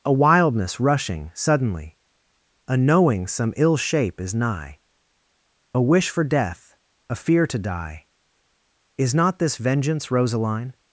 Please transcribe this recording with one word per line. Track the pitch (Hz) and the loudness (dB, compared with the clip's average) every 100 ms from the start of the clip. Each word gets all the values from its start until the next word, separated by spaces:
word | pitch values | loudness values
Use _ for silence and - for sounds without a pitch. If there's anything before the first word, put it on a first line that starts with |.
A | 143 | 2
wildness | 135 143 175 165 113 90 - | 4 6 6 4 2 -2 0
rushing | 131 143 - 82 76 | 0 0 -2 -8 -8
suddenly, | - - 151 123 85 76 _ _ _ _ _ _ _ - | -4 0 2 0 -4 -8 _ _ _ _ _ _ _ -2
A | 131 | 2
knowing | 131 170 170 101 95 | 4 4 4 0 -4
some | - 113 - | -4 -4 0
ill | 160 | 2
shape | 151 - 156 104 - | 2 0 -2 -2 -4
is | 92 | -6
nigh, | 113 120 92 71 71 _ _ _ _ _ _ _ _ _ | -4 -4 -4 -10 -18 _ _ _ _ _ _ _ _ _
A | 127 | -2
wish | 123 180 180 | 2 2 2
for | - | -4
death, | 147 147 98 85 _ _ _ _ - | -2 0 -2 -8 _ _ _ _ -10
a | 123 | -6
fear | - 165 160 | 0 2 2
to | 117 | -2
die, | 95 87 80 76 _ _ _ _ _ _ _ _ _ - | -4 -6 -6 -12 _ _ _ _ _ _ _ _ _ -2
Is | 131 | 0
not | 147 175 180 | 2 0 0
this | 160 - | -4 -2
vengeance, | 117 139 139 156 - | -2 0 0 -4 -2
Rosaline? | 127 123 113 110 110 127 - _ | 0 2 0 -2 -4 -8 -14 _